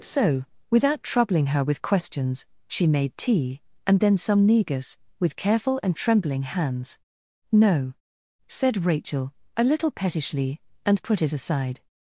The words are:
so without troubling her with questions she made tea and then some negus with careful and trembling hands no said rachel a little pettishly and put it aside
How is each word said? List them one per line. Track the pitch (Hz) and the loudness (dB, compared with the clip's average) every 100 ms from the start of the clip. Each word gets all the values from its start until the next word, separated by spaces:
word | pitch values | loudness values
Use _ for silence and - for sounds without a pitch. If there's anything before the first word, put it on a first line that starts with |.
so | - 294 196 135 131 - _ | -2 0 2 0 -4 -18 _
without | 233 277 302 | 2 2 -2
troubling | - 247 233 170 139 | -2 0 2 2 2
her | 143 | 0
with | 135 147 | 0 -4
questions | - 190 - 143 131 127 - - _ | 0 -2 -2 -4 -4 -4 -8 -20 _
she | - 165 | 0 2
made | 147 139 - | 2 0 -4
tea | - 208 127 135 _ - | 0 0 0 -8 _ -8
and | - 190 | 0 2
then | 208 196 | 4 2
some | - 202 | 2 2
negus | 202 226 196 135 - - - _ | 4 2 0 -4 -6 -12 -18 _
with | 175 | -4
careful | - 202 220 - 262 | -2 -2 0 0 -2
and | 190 | -2
trembling | 165 - 220 160 135 | -2 0 2 0 -4
hands | 135 180 143 127 123 - _ _ _ _ _ | -4 -2 -2 -2 -8 -10 _ _ _ _ _
no | 214 214 156 131 - _ _ _ _ _ | 4 4 2 -2 -10 _ _ _ _ _
said | - 262 214 | -2 0 0
rachel | 175 156 - 139 131 _ - | 0 -2 -2 -4 -6 _ -10
a | - | -2
little | 240 311 320 | 0 0 -2
pettishly | - 185 160 - 139 131 143 - - | -2 -4 -2 -4 -2 -4 -6 -14 -6
and | - 202 | 0 0
put | - 208 | 0 -2
it | 151 | 0
aside | 147 - 143 131 127 _ _ | -2 -2 -2 -2 -6 _ _